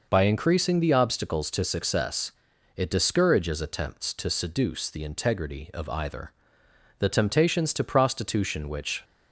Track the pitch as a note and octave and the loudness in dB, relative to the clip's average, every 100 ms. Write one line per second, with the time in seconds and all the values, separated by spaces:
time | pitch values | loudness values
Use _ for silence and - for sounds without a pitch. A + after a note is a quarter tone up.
0 | _ F#2 G2 G#2+ E3 F3+ - F3 E3 C3 | _ 4 6 4 4 2 2 2 4 4
1 | B2 - G2+ D#2+ D2 - F2+ - - F2+ | 4 0 -4 -4 -2 -4 -2 -4 -2 -2
2 | B1+ - - _ _ _ _ - F#2 F#2+ | -2 -6 -8 _ _ _ _ -6 -2 0
3 | - - F3+ A#2+ E2 D2+ D#2 - D#2 - | 2 2 4 4 2 -4 -4 -4 -6 -6
4 | - - E2+ - E2+ G#2 A2 D2+ - D2+ | -10 -6 -4 -4 -4 0 -2 -2 -8 -6
5 | D2+ D2+ A#2+ G#2 D2+ C#2 D2+ - D#2 D#2 | -6 -2 -2 -2 -4 -8 -10 -10 -6 -4
6 | D2+ - - _ _ _ _ _ _ _ | -4 -8 -14 _ _ _ _ _ _ _
7 | G2 - G#2 D3+ E3 - D#3+ - - C3+ | 0 2 2 4 2 2 -2 -2 2 4
8 | C3 - G#2+ A2 G2+ - D2 D2 - - | 2 0 -2 -2 -2 -4 -4 -6 -6 -8
9 | _ _ _ | _ _ _